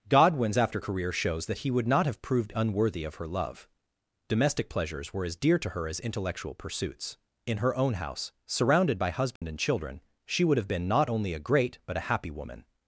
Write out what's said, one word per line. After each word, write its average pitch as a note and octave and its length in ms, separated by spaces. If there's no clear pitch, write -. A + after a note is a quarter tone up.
Godwin's C3+ 500
after A2+ 240
career F2+ 340
shows D#2+ 340
that G#2 120
he C3+ 120
would A#2+ 160
not D3 200
have A#2+ 160
proved A#2+ 320
unworthy G#2 500
of D#2 120
her E2+ 100
love. D#2+ 420
Domestic B2 400
pleasures D#2 440
were F#2+ 120
as E2 120
dear E3 220
to F#2 120
her E2 180
as E2 120
intellectual F#2 540
pursuits. - 640
In A2 120
her B2 160
own C3 200
house, D2+ 380
surrounded C#3 520
by F2+ 120
husband A#2+ 380
and D#2 100
children, D#2 420
she - 200
would D3 140
have G2+ 100
been F2+ 200
not B2+ 200
only G#2+ 240
a D#2 60
great B2 460
but E2+ 120
a D#2+ 120
happy A2 220
woman. C2+ 340